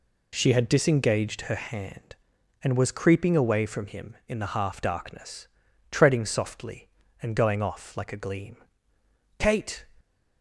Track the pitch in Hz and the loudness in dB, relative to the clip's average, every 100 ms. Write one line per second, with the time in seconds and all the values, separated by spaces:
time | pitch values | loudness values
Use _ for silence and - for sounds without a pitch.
0 | _ _ _ - 139 123 120 139 - 147 | _ _ _ 0 2 2 2 2 4 2
1 | 127 107 107 - - 110 - 110 95 - | 2 2 0 -6 -8 -8 -6 -10 -10 -14
2 | _ - _ _ _ _ 135 127 127 - | _ -20 _ _ _ _ 0 2 2 4
3 | 175 165 175 165 117 107 107 - 104 95 | 6 6 4 2 2 2 0 -6 -10 -12
4 | 104 - - 120 101 113 98 - 98 85 | -14 -18 -12 -8 -4 -2 -4 -2 -4 -4
5 | - - - - - _ _ _ _ - | -10 -18 -16 -18 -20 _ _ _ _ 6
6 | 147 127 107 - 104 - 110 - _ _ | 6 6 -2 -4 -4 -10 -16 -16 _ _
7 | _ _ 117 107 113 104 101 - - - | _ _ -4 2 2 2 -2 -6 -12 -10
8 | 92 104 101 98 101 - _ _ _ _ | -8 -8 -8 -8 -10 -20 _ _ _ _
9 | _ _ _ _ 214 214 - - - - | _ _ _ _ 2 2 -4 -14 -18 -20
10 | _ _ _ _ | _ _ _ _